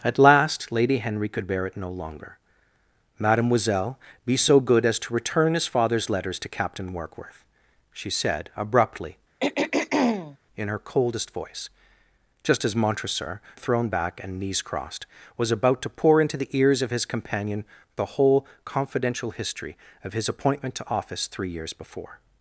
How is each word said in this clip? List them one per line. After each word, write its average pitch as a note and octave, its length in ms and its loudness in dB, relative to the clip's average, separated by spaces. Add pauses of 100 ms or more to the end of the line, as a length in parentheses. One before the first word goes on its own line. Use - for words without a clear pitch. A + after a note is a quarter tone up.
At A#2+ 140 0
last C#3+ 540 6
Lady A#2+ 260 2
Henry G#2+ 320 -4
could G#2 160 -6
bear F#2 220 -2
it F#2+ 100 -10
no F#2 140 -8
longer. D#2+ 480 -12 (800)
"Mademoiselle, A2+ 800 2 (260)
be A#2+ 100 0
so C#3 240 6
good A#2+ 240 4
as A2+ 140 2
to - 160 -6
return D#3+ 400 0
his E3 140 0
father's A2+ 420 0
letters F#2 300 -2
to - 100 -10
Captain F#2 420 -6
Warkworth," F2 520 -12 (500)
she - 160 -10
said, E2+ 460 -2
abruptly, G#2+ 640 0 (1400)
in G#2+ 100 -4
her G#2 140 -4
coldest A#2+ 500 -2
voice, - 380 -10 (760)
just - 220 2
as G#2 100 0
Montresor, G#2+ 680 -2 (180)
thrown A#2+ 300 0
back F2+ 340 -4
and F#2 160 -8
knees G2 220 -4
crossed - 440 -10 (320)
was A2+ 140 -2
about B2+ 300 2
to - 80 -8
pour D#3 320 6
into D3+ 160 0
the C3+ 160 -4
ears C3+ 280 4
of B2 100 -2
his A#2+ 140 -2
companion G#2 600 -4 (320)
the G2+ 160 -4
whole C3+ 340 4 (160)
confidential B2 680 -4
history - 460 -10 (280)
of F#2+ 80 -8
his A2+ 160 -2
appointment C#3 460 -2
to - 120 -10
office G2 400 -4
three F#2+ 240 -6
years D#2+ 220 -8
before. - 480 -14 (200)